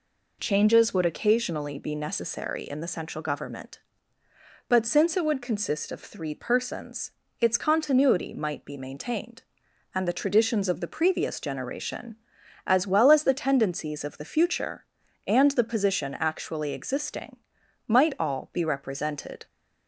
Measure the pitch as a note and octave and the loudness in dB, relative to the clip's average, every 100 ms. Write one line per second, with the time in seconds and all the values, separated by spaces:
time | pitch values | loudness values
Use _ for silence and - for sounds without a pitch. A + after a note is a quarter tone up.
0 | _ _ _ _ - G3+ G#3 A3+ A3+ F#3 | _ _ _ _ 0 2 6 6 4 2
1 | F3 E3 G#3+ A#3 - D#3 D3 D3 D3+ D3+ | 0 0 2 2 2 -4 -4 -6 -4 -4
2 | D3+ - F3 - - - - D3+ E3 - | -4 -6 -8 -6 -6 -6 -6 -8 -6 -6
3 | D#3+ D#3 D#3 C#3+ C3 G#2+ - - _ _ | -6 -6 -4 -4 -6 -8 -12 -18 _ _
4 | _ _ _ _ - - _ A#3+ A3+ D4 | _ _ _ _ -20 -20 _ 2 4 4
5 | E4+ F#4 D#4 C#4+ - G3+ - D3+ - - | 4 2 0 -2 -2 -4 -2 -4 -4 -10
6 | - G3+ D3+ D3 - B3 - F#2+ E2+ - | -12 -8 -8 -8 0 0 0 -8 -10 -12
7 | - _ _ _ A#3 - - D#4+ D#4 B3+ | -12 _ _ _ 0 2 0 0 2 4
8 | C#4 F#3 - B2+ D3+ D3 - C#3+ C3 C#3 | 4 2 -2 -4 -4 -6 -10 -10 -8 -8
9 | - D#3+ - - _ _ _ _ _ F#3 | -4 -6 -6 -16 _ _ _ _ _ -2
10 | F3+ E3+ - G#3 A3 A3 F#3 E3+ F#3 - | -2 -2 4 4 4 0 0 -2 -4 0
11 | F4 F4 C3+ - D3 C3+ B2+ - - - | 2 2 -2 -2 -6 -4 -6 -6 -8 -8
12 | - G#3+ _ _ - - - F#3+ G3+ G3 | -10 -14 _ _ -20 -12 2 2 4 4
13 | B3+ D4+ - C4 C4+ C4+ G#3 F3 D3+ D3+ | 8 6 4 0 2 2 2 0 -6 -6
14 | D3+ - - D4+ F4 - - E2 _ _ | -8 -8 -4 2 2 0 -6 -8 _ _
15 | _ _ - A#3 C#4+ C#4 A3+ A3 G3 - | _ _ 0 4 6 4 0 0 0 0
16 | C#3 C#3 D#3+ D#3+ - D#3 D3 C3+ - - | -6 -2 -2 -2 -6 -4 -4 -4 -4 -4
17 | - - - - _ _ _ _ - A3+ | -4 -10 -10 -18 _ _ _ _ 2 4
18 | D#4 - D#3 C3+ - - D#3+ C#3 - C3+ | 4 2 -2 -2 -4 -2 -2 -2 -4 -4
19 | D3+ C#3+ - - - _ _ _ | -2 -4 -8 -12 -16 _ _ _